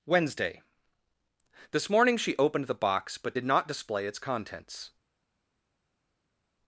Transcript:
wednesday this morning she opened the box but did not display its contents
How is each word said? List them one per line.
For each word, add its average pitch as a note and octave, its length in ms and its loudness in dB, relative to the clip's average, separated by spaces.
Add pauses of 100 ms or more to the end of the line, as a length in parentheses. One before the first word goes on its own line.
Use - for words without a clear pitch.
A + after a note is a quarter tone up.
wednesday D3 560 0 (1080)
this - 180 -2
morning A#3 280 6
she F3 200 -2
opened C#3+ 300 2
the A#2+ 60 -2
box G2 440 0
but - 180 -8
did B2 120 -4
not C#3+ 220 2
display G2+ 400 -4
its G#2 120 -6
contents - 720 -8 (1800)